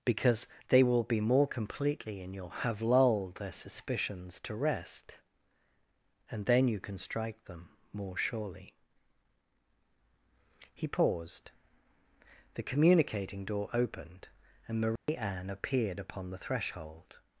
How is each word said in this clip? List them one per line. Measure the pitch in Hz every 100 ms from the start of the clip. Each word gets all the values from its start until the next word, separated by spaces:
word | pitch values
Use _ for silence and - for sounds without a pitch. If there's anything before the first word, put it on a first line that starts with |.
Because | - 110 127 110 - - -
they | 131
will | 127 123
be | 113 110
more | 107 131 139
completely | - 104 - 143 147 113 101
in | 92
your | 95 87
have | - 123 104
lulled | 113 123 131 107 92
their | 90 98
suspicions | - - - - 120 - 95 90 -
to | -
rest, | 110 151 104 82 - - - _ _ _ _ _ _ _ _ _ _ _
and | 107 101
then | 123 131
you | 104
can | - 98
strike | - 117 113 110
them | - 87 85 _ _
more | 104 98 92
surely" | - 113 107 87 90 _ _ _ _ _ _ _ _ _ _ _ _ _ _ _ _ _ _ _ -
He | - 151
paused; | - 143 87 85 - - _ _ _ _ _ _ _ - - _
the | -
communicating | - 135 160 180 - 107 95 98
door | 98 104 101
opened, | 120 123 - 78 92 - - _ _ -
and | 113
Marie | 113 113 -
Anne | 156 104 95 95
appeared | 98 - 131 107 90
upon | 90 101 92
the | 90
threshold. | - 127 - 90 78 80 - - _ _